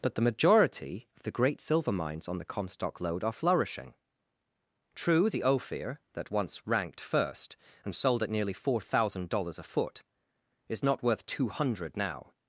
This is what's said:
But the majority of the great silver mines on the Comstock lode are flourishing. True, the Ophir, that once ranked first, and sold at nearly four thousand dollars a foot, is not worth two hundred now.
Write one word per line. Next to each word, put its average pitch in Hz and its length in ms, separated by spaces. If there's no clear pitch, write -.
But - 140
the 113 60
majority 120 920
of - 80
the 107 80
great 127 300
silver 156 300
mines 82 360
on 90 100
the 82 80
Comstock - 540
lode 87 240
are 110 80
flourishing. 135 640
True, 170 340
the 127 140
Ophir, 123 560
that - 200
once 101 340
ranked 98 360
first, - 540
and 98 120
sold 123 280
at 98 80
nearly 104 220
four 120 280
thousand 104 480
dollars 87 300
a 87 40
foot, - 400
is 110 140
not 139 200
worth 120 220
two 123 240
hundred 98 480
now. 90 360